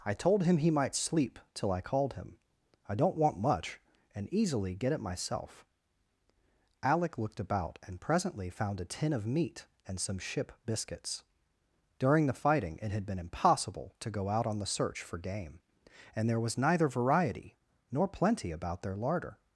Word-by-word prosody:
I 105 0 -1
told 180 - +4
him 175 +1 +6
he 165 +2 +4
might 140 -5 +2
sleep 155 -7 +1 0.2
till 105 - -1
I 90 0 -1
called 135 +7 0
him. - - -14 0.5
I 100 - -2
don't 185 - +3
want 155 -1 +4
much, - - 0 0.4
and 100 0 -6
easily 130 - +1
get 125 +10 0
it 155 - -2
myself.' 90 -4 -5 1.2
Alec 165 -4 +2
looked 110 -1 -5
about 100 -2 -2
and 90 -3 -12
presently 165 - 0
found 100 +1 -4
a - - -6
tin 155 - -1
of 110 -7 -3
meat 160 +7 -1 0.2
and 95 -2 -7
some 95 +1 -1
ship 95 - -4
biscuits. - - -4 0.8
During 150 +4 +6
the 130 - +2
fighting 140 - +2
it 110 -1 -4
had 105 -1 -3
been 95 -2 -5
impossible 85 0 +2
to - - -6
go 100 -2 -3
out 110 +2 +1
on 105 -1 -1
the 100 - -4
search - - -1
for 90 - -9
game, 95 -1 -8 0.5
and 110 +1 +1
there 115 -1 +2
was 115 0 -1
neither 160 +5 +5
variety 140 +6 +2 0.4
nor 195 - +2
plenty 220 - +1
about 85 +3 -6
their 95 -2 -5
larder. 100 - -2
110 Hz, 180 wpm, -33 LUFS, 100-155 Hz, 1.2 s, him